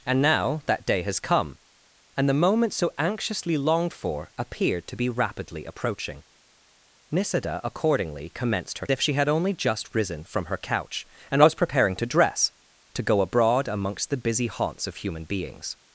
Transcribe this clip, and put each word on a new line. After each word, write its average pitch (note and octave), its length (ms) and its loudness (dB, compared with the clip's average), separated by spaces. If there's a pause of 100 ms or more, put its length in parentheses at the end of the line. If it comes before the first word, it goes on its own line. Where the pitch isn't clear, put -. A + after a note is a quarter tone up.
And C3 160 4
now C#3 440 2
that - 200 0
day G2 180 2
has G2 160 -2
come; D#2+ 400 0 (580)
and C#3 100 2
the C#3 160 4
moment A3 300 2
so E3+ 240 0
anxiously E3+ 580 -2
longed D#3+ 380 2
for D#2 420 -6
appeared A#2+ 520 -2
to - 80 -10
be B2 140 0
rapidly G2 560 -4
approaching. D#2+ 580 -6 (880)
Nisida A#2 520 -2
accordingly F2+ 640 -2
commenced A2+ 500 -2
her - 100 -6
if C3 120 0
she C#3+ 120 0
had C#3+ 140 2
only E3+ 260 0
just - 400 -2
risen F2+ 300 -2
from F#2 220 -4
her F#2+ 120 -4
couch - 480 -4 (240)
and C#3+ 120 4
was D3+ 140 8
preparing A#2+ 420 2
to A#2 80 -2
dress C#3 460 2 (420)
to A#2 100 -4
go G#2 160 4
abroad A#2+ 480 2
amongst G2+ 420 -4
the C#3 80 0
busy A#2 300 -2
haunts G2 400 -4
of F#2 100 -10
human E2 280 -6
beings. D#2+ 500 -6 (200)